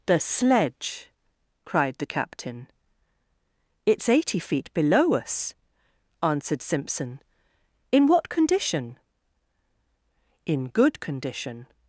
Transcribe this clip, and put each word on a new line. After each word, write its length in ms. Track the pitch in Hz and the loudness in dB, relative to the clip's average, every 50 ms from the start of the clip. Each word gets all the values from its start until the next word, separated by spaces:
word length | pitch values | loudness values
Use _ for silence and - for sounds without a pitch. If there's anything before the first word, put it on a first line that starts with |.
| _ | _
"The 120 | - 180 160 | 2 2 2
sledge!" 920 | - - - - 247 254 262 226 165 123 - _ - - - - - _ _ _ _ _ _ _ _ _ _ _ _ | 2 -4 -4 0 2 4 4 4 2 0 -4 _ -10 -10 -10 -12 -18 _ _ _ _ _ _ _ _ _ _ _ _
cried 340 | - - 165 143 135 127 - | -2 0 0 0 0 -2 -6
the 80 | 147 | -8
captain. 600 | _ - 147 - - - - - 127 120 120 123 _ _ _ _ _ _ _ _ _ _ _ _ _ _ _ _ _ _ _ _ _ _ _ _ | _ -2 -4 -4 -4 -8 -12 -12 -10 -10 -10 -14 _ _ _ _ _ _ _ _ _ _ _ _ _ _ _ _ _ _ _ _ _ _ _ _
"It's 240 | 214 220 - - - | 0 0 2 2 2
eighty 300 | 233 302 330 - - 170 | 2 2 2 0 -4 -4
feet 340 | - - - 139 - - _ | -2 -2 -4 -4 -4 -4 _
below 400 | 170 151 147 175 247 330 349 196 | 0 2 4 4 4 4 4 2
us," 400 | 123 - - - - - - - _ _ _ _ _ _ _ _ _ _ _ _ _ - | 0 -2 -4 -8 -8 -8 -10 -12 _ _ _ _ _ _ _ _ _ _ _ _ _ 0
answered 400 | 160 151 143 - - 156 131 | 0 0 0 -2 -4 -6 -4
Simpson. 600 | - - 170 143 135 - - - 139 120 127 135 _ _ _ _ _ _ _ _ _ _ _ _ _ _ | -2 -4 -4 -4 -4 -6 -8 -8 -8 -8 -8 -14 _ _ _ _ _ _ _ _ _ _ _ _ _ _
"In 140 | - 277 285 | 4 4 6
what 240 | 277 349 339 - - | 6 4 4 2 -2
condition?" 680 | - 339 320 311 359 392 - - - 147 123 117 123 _ _ _ _ _ _ _ _ _ _ _ _ _ _ _ _ _ _ _ _ _ _ _ _ _ _ _ _ _ _ | 2 2 2 2 2 0 0 -2 -4 -4 -4 -6 -14 _ _ _ _ _ _ _ _ _ _ _ _ _ _ _ _ _ _ _ _ _ _ _ _ _ _ _ _ _ _
"In 220 | - 160 135 127 127 | -2 -2 -2 -2 -2
good 340 | _ 220 254 302 - - | _ 4 4 4 2 -2
condition." 680 | - - 143 131 120 131 - - - 127 117 117 123 _ _ _ _ | -8 -8 -8 -6 -8 -8 -10 -8 -10 -10 -12 -12 -16 _ _ _ _